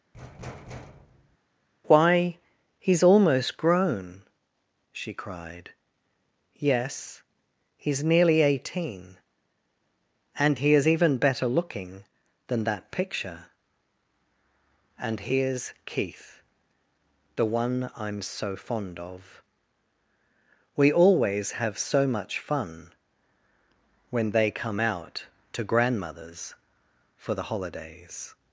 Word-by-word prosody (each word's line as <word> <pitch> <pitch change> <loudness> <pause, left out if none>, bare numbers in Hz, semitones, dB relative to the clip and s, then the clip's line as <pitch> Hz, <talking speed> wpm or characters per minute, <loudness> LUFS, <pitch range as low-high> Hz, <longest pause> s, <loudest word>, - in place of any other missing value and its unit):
"Why, 175 +2 +6 0.4
he's 180 -2 +2
almost 180 -9 +6
grown!" 155 - 0 0.7
she - - -8
cried. 85 -1 -12 0.9
"Yes, 135 -2 -2 0.6
he's 145 0 -3
nearly 165 -1 +5
eighteen, 130 - -2 1.1
and 145 -2 +2
he 145 +3 +3
is 145 +1 +5
even 160 -5 +3
better 130 -1 +1
looking 100 - -4 0.4
than 120 -3 -2
that 105 -3 -4
picture. 95 - -6 1.5
And 110 -3 -5
here's 130 +2 -2
Keith, - - -7 1.0
the 115 - +2
one 120 +3 -2
I'm 105 -2 -7
so 100 +1 -6
fond 100 -8 -7
of. 90 +2 -14 1.3
We 140 0 +6
always 150 - +4
have 110 -3 -4
so 140 -1 +1
much 105 -8 -3
fun 100 - -6 1.1
when 115 -3 -1
they 110 -1 +3
come 110 -1 -5
out 105 -7 -3 0.3
to - - -4
grandmother's 95 -8 -2 0.6
for - - -4
the - - -7
holidays." 80 +2 -9
120 Hz, 90 wpm, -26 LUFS, 100-150 Hz, 1.5 s, Why